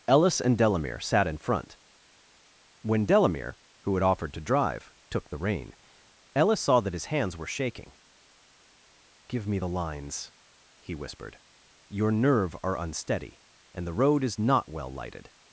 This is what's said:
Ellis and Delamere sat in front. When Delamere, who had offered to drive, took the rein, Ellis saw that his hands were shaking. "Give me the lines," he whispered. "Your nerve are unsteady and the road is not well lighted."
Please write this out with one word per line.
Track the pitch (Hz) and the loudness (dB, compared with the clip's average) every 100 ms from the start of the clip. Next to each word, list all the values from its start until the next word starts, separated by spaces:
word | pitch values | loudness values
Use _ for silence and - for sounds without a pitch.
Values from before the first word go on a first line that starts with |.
| - | 6
Ellis | 143 180 - | 6 6 4
and | 123 110 | 2 4
Delamere | 113 90 69 55 | 4 2 -2 -6
sat | - 107 90 | 0 2 2
in | 78 | -2
front. | - 98 - - _ _ _ _ _ _ _ _ _ _ | -2 -2 -4 -18 _ _ _ _ _ _ _ _ _ _
When | 110 110 | 0 0
Delamere, | 107 202 143 76 60 - _ _ | 4 4 4 0 -6 -12 _ _
who | - | -2
had | 92 | 2
offered | 92 92 78 | 2 2 -4
to | 80 | -8
drive, | 78 135 110 55 - _ _ | -2 0 0 -4 -12 _ _
took | - - | -6 -6
the | 69 | -6
rein, | 92 90 57 - _ _ _ _ _ | -2 -4 -6 -18 _ _ _ _ _
Ellis | 135 180 220 | 0 2 2
saw | - 127 | 4 4
that | 98 | 2
his | 85 | -6
hands | - 151 101 82 | -4 -2 -2 -4
were | |
shaking. | 78 - 127 - - - _ _ _ _ _ _ _ _ _ _ _ _ - | -10 -6 -6 -6 -20 -20 _ _ _ _ _ _ _ _ _ _ _ _ -8
"Give | 123 104 | -6 -2
me | 98 | -2
the | 87 | 0
lines," | 90 82 73 71 - - _ _ _ _ _ | -2 -4 -6 -8 -10 -12 _ _ _ _ _
he | - | -12
whispered. | 78 69 - 55 - _ _ _ _ _ | -10 -10 -12 -16 -16 _ _ _ _ _
"Your | 101 107 | -2 0
nerve | 110 131 127 92 - | 2 4 4 2 -2
are | 92 82 | -4 -2
unsteady | 82 - - 104 65 - _ _ _ | -4 -8 -4 -4 -6 -16 _ _ _
and | - 85 | -8 -6
the | |
road | 85 139 147 | 0 2 2
is | 131 104 | 0 0
not | 110 135 - | 2 2 0
well | 78 65 | -8 -8
lighted." | 67 58 50 - _ _ | -10 -12 -14 -20 _ _